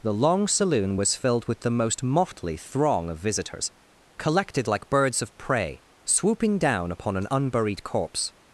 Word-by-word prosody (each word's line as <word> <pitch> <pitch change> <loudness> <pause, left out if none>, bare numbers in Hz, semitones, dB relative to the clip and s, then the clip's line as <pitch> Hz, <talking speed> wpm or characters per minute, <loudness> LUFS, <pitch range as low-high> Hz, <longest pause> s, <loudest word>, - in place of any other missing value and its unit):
The 110 -1 0
long 170 - +3
saloon 125 - +2
was 100 0 +3
filled 120 -3 0
with 120 -1 -3
the 120 - 0
most 115 -2 0
motley 130 - 0
throng 135 - 0
of 80 - -7
visitors, 100 +2 -3 0.5
collected 155 - 0
like 105 -2 -1
birds 135 -3 +3
of - - -8
prey - - -2 0.2
swooping 210 +1 +3
down 115 - +1
upon 100 +4 -5
an 95 +2 -3
unburied 125 -7 0
corpse. - - -2
120 Hz, 160 wpm, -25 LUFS, 100-150 Hz, 0.5 s, long